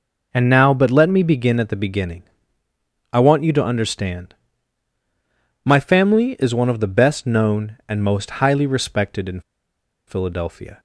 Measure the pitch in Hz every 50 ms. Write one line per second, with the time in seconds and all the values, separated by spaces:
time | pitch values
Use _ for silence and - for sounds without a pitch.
0 | _ _ _ _ _ _ - 127 123 123 131 131 135 139 139 127 135 117 127 147
1 | 160 180 190 190 180 165 160 123 117 123 120 120 113 - 107 98 104 98 92 98
2 | 92 85 85 87 _ _ _ _ _ _ _ _ _ _ _ _ _ _ _ _
3 | _ _ - 120 123 143 156 143 151 160 147 147 - 104 123 113 110 - - -
4 | 104 92 90 87 87 _ _ _ _ _ _ _ _ _ _ _ _ _ _ _
5 | _ _ _ _ _ _ _ _ _ _ _ _ _ 131 143 139 - - 180 185
6 | 190 202 214 220 240 262 262 - 135 120 120 117 123 123 120 110 110 98 95 120
7 | 123 143 151 - - 123 113 110 110 107 104 107 107 107 107 _ _ - 107 104
8 | 101 98 101 101 - - - - 135 139 143 143 143 139 131 127 - - - 104
9 | 101 - - 107 92 92 92 90 - _ _ _ _ _ _ _ _ _ _ _
10 | _ _ - 95 92 92 85 87 85 82 - - 95 - 98 _